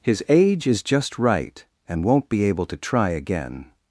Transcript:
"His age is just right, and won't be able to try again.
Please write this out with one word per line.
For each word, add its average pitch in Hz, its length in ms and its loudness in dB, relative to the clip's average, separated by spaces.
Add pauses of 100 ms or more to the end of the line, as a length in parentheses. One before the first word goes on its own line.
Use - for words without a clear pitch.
"His 110 280 -2
age 180 380 4
is 113 160 0
just - 340 -2
right, 110 480 -2 (220)
and 85 160 -2
won't 135 260 2
be 104 140 0
able 92 240 0
to - 100 -10
try 110 320 -2
again. 71 640 -6 (180)